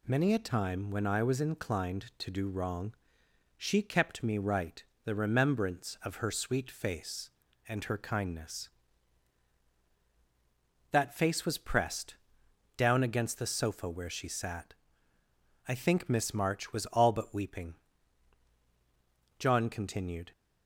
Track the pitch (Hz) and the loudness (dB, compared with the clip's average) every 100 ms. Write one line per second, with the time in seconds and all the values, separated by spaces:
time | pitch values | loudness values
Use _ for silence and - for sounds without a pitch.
0 | - 135 180 226 220 117 95 92 101 101 | 0 2 4 2 0 0 0 -2 -2 0
1 | 104 104 117 131 151 160 - 107 90 95 | 2 2 2 2 0 -4 -2 0 0 -4
2 | - _ - 95 98 92 92 90 101 - | -8 _ -6 -2 -2 -2 -2 -2 -6 -10
3 | _ _ _ _ _ _ - 202 208 - | _ _ _ _ _ _ 0 0 2 0
4 | - - 117 104 98 101 82 - - _ | 0 -2 -2 0 2 0 0 -10 -20 _
5 | - 104 107 120 135 127 95 87 - - | -6 -2 2 4 4 2 -2 -2 -10 -10
6 | 101 - 107 - - 127 - - 104 82 | -10 -4 -4 -4 -2 -4 -4 -6 -4 -4
7 | - - - _ _ _ - 107 - 107 | -8 -12 -12 _ _ _ -8 -8 -4 -6
8 | - 107 92 82 80 - - _ _ _ | -2 -2 -2 -6 -10 -12 -12 _ _ _
9 | _ _ _ _ _ _ _ _ _ _ | _ _ _ _ _ _ _ _ _ _
10 | _ _ _ _ _ _ _ _ _ 147 | _ _ _ _ _ _ _ _ _ 2
11 | 139 - 165 165 - - - 120 78 - | 2 2 2 2 -2 -4 2 2 2 -6
12 | - - _ _ _ _ _ - 120 127 | -10 -16 _ _ _ _ _ 2 4 6
13 | 127 120 117 - 117 - 117 - 92 85 | 4 0 -2 -4 -4 0 -2 -2 -6 -6
14 | 87 - 90 - 92 85 - - _ _ | -8 -8 -8 -6 -6 -8 -12 -20 _ _
15 | _ _ _ _ _ _ - 127 - 180 | _ _ _ _ _ _ -6 0 2 2
16 | - 117 - 107 98 101 - 113 - 117 | 2 0 0 0 0 0 -4 -6 0 6
17 | 117 107 - 101 98 - 85 82 _ _ | 6 6 -4 -4 -4 -6 -10 -14 _ _
18 | _ _ _ _ _ _ _ _ _ _ | _ _ _ _ _ _ _ _ _ _
19 | _ _ _ _ 131 120 117 - 98 104 | _ _ _ _ 4 4 4 -2 -4 -2
20 | 90 85 87 _ _ _ | -4 -6 -10 _ _ _